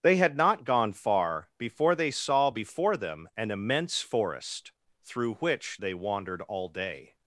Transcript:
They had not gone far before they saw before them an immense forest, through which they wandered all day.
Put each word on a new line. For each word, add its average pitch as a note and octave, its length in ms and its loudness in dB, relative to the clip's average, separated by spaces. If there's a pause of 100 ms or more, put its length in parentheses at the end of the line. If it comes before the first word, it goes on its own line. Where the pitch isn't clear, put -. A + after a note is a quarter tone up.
They F3+ 120 8
had F3 200 4
not E3 300 2
gone A#2 280 2
far F2 640 0
before D3+ 380 2
they D#3+ 140 0
saw C#3 400 2
before D#3+ 480 -2
them D#2+ 400 -6
an A2 140 -2
immense B2 500 -2
forest, - 720 -4 (320)
through A#2+ 320 -4
which - 420 -2
they G2 160 -4
wandered F#2 480 -4
all F#2 260 -6
day. E2+ 460 -8 (140)